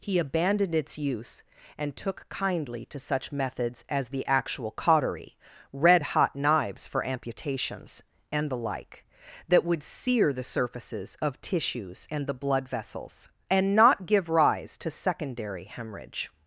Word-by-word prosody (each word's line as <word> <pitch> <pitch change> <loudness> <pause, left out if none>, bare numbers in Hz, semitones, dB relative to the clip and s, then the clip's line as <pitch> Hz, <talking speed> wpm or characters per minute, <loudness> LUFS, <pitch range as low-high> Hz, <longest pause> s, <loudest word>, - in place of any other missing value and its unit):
He 195 -3 -1
abandoned 175 +4 0
its 155 -2 0
use 135 -6 -4 0.3
and 145 -2 -5
took 195 +5 -5
kindly 155 - -3
to - - -7
such 135 +1 -1
methods 130 -4 -3
as 140 -4 -2
the 135 0 -5
actual 130 -4 0
cautery, 160 0 +1 0.3
red 170 +6 +6
hot - - +1
knives 145 -7 +1
for - - -3
amputations, 130 +2 -3 0.3
and 150 0 -1
the 130 - -3
like, 115 - -8 0.4
that 180 -1 +5
would 170 -4 0
sear 240 - +5
the 130 -1 -6
surfaces 120 -5 -1
of 145 -4 -3
tissues 120 - -1
and 145 -2 -4
the 140 - -2
blood 135 0 -2
vessels, 125 -4 -1 0.2
and 190 +1 +3
not 220 -3 +7
give 200 -5 +2
rise 160 -1 +2
to 165 - -3
secondary 125 - 0
hemorrhage. 110 0 -8
140 Hz, 145 wpm, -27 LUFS, 125-170 Hz, 0.4 s, not